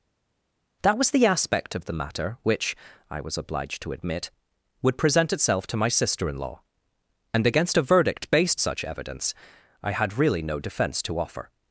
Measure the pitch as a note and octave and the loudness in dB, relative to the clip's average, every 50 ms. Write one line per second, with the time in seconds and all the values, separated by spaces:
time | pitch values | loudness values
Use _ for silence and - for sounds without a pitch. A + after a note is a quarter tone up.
0 | _ _ _ _ _ _ _ _ _ _ _ _ _ _ _ _ - F#3+ G#3+ A#3 | _ _ _ _ _ _ _ _ _ _ _ _ _ _ _ _ 2 2 2 4
1 | C4+ - - C4+ B3 G3+ F#3 - - - A#2 F#2 - - - F2+ - - E2+ D#2+ | 2 2 6 6 6 6 6 2 0 0 0 -2 -2 -4 -6 -6 -4 -2 -4 -4
2 | D2 D2 - - D#2 F#2 A#2 _ _ A2 A2 - - - - - - - - _ | -4 -4 -4 -4 -4 -4 -4 _ _ 0 2 2 0 -6 -6 -8 -14 -20 -20 _
3 | _ _ D2+ D2+ C#2+ D#2+ - E2 C#2+ - D#2+ C#2+ C#2 C#2 - - - D#2 C2+ - | _ _ -8 -8 -6 -6 -6 -6 -6 -4 -4 -6 -4 -6 -10 -10 -6 -8 -8 -4
4 | - F2 D#2+ E2+ - - _ _ _ _ _ _ _ _ _ _ - C3 B2+ - | -4 -4 -4 -4 -6 -10 _ _ _ _ _ _ _ _ _ _ 0 0 2 4
5 | - D3+ C#3+ E3 E3 D#3 - D3 - - G2+ F#2+ - - - A2 G#2+ A#2 - - | 2 4 4 4 2 2 0 -2 0 0 0 0 -2 -4 -2 0 0 0 2 0
6 | B2 A2 - - F#2+ D#2 C#2+ C2+ C2+ B1 - - _ _ _ _ _ _ _ _ | 0 0 0 -2 -2 -4 -2 -4 -6 -8 -8 -12 _ _ _ _ _ _ _ _
7 | _ _ _ _ _ _ - A2+ G#2+ A#2+ A2+ D3 F3 E3+ - F#3 C#3 - F3+ F#3 | _ _ _ _ _ _ 0 2 2 4 2 2 0 4 2 0 4 6 4 4
8 | D3+ G#2 - - - - - D3+ F3+ E3+ - - - - C2+ - - D#2 D#2 - | 6 4 0 -4 -2 0 2 2 2 2 0 -2 -2 -2 -2 -4 -6 -6 -8 -8
9 | B1+ - C2+ - - - - - - - - - _ _ _ _ - G2+ G2 - | -8 -10 -10 -6 -8 -8 -8 -10 -20 -20 -20 -20 _ _ _ _ -6 -4 0 0
10 | A2+ G2 G2+ A#2+ D3+ D3+ G2+ E2+ D#2 D#2 D2+ D2+ - - - - A2+ D2+ B1+ - | -2 -2 0 2 2 2 2 0 -2 -2 -4 -4 -4 -6 -2 -2 -2 -2 -2 -6
11 | - - E2+ E2 E2 - - B1 A#1 _ _ _ _ _ | -6 -4 -2 -4 -4 -4 -6 -14 -14 _ _ _ _ _